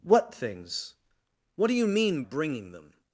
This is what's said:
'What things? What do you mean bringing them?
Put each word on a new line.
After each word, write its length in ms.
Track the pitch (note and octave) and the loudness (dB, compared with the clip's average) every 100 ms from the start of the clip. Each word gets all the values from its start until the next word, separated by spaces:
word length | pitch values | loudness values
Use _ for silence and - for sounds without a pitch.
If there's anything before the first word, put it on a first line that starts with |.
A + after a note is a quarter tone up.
'What 300 | E3+ A3 A3+ | 6 4 4
things? 600 | - A#2 F2+ F2 - - _ _ _ _ _ _ - | -8 -8 -8 -12 -12 -12 _ _ _ _ _ _ -2
What 100 | A3 | 0
do 60 | |
you 120 | A#3+ | 2
mean 380 | A3 G3+ A3 D#3+ | 2 2 2 0
bringing 500 | G#2 C3 D#3 B2 F#2+ | -4 -4 -4 -6 -10
them? 220 | F2 D2+ _ _ | -18 -20 _ _